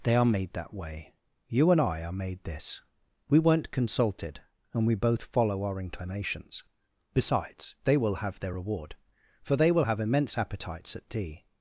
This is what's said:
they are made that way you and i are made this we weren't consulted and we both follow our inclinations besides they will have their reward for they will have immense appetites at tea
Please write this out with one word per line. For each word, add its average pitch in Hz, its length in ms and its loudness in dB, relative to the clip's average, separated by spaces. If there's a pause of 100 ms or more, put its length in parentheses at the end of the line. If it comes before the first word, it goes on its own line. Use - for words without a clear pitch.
they 117 120 4
are 123 100 4
made 98 280 0
that 85 200 -8
way 82 400 -10 (340)
you 139 220 4
and 175 100 6
i 82 240 0
are 82 80 -6
made 92 320 -6
this - 380 -8 (480)
we 143 80 6
weren't 160 340 4
consulted 110 720 -2 (320)
and 113 140 2
we 117 80 4
both 117 280 2
follow 101 400 0
our 98 160 -4
inclinations 92 840 -8 (500)
besides - 720 -2
they 139 140 4
will 110 180 0
have 98 240 -6
their 92 160 -6
reward 90 420 -6 (480)
for 143 140 2
they 160 140 6
will 170 140 4
have 113 160 0
immense 123 380 0
appetites 87 580 -6
at - 140 -14
tea 87 360 -6 (160)